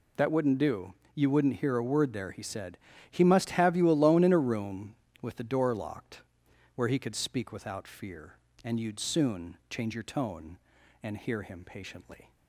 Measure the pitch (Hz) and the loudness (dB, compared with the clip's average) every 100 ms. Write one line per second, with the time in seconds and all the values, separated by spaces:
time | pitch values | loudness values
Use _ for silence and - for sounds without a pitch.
0 | _ - 151 156 147 135 147 104 92 - | _ 0 2 2 2 2 0 -2 -8 -18
1 | _ - 139 147 139 - 147 120 120 147 | _ -2 2 4 2 0 -2 -2 0 0
2 | 143 110 92 - - 113 92 - _ - | 0 -2 -8 -10 -10 -8 -10 -14 _ -20
3 | - - 180 185 - - 180 175 170 156 | -12 4 6 6 4 2 4 4 4 6
4 | 151 165 180 180 127 110 101 95 104 - | 6 8 6 6 2 -2 -4 -10 -12 -18
5 | _ _ 123 - 113 131 127 120 78 - | _ _ -12 -10 -4 0 0 -2 -6 -12
6 | _ - _ _ _ _ _ - 120 135 | _ -20 _ _ _ _ _ -4 -2 -2
7 | 127 107 - 127 110 107 110 98 - - | -4 -6 -4 -6 -6 -10 -10 -10 -12 -14
8 | 101 80 76 _ _ _ 117 117 113 104 | -14 -12 -16 _ _ _ -6 -4 -4 -6
9 | - 170 139 95 85 - _ - 113 113 | -2 2 0 -2 -10 -14 _ -6 -6 -6
10 | - - 117 82 80 85 _ _ _ _ | -8 -6 -6 -8 -14 -18 _ _ _ _
11 | 110 101 - 110 95 87 90 104 92 - | -10 -8 -6 -6 -8 -14 -14 -14 -14 -16
12 | - - - _ | -18 -20 -20 _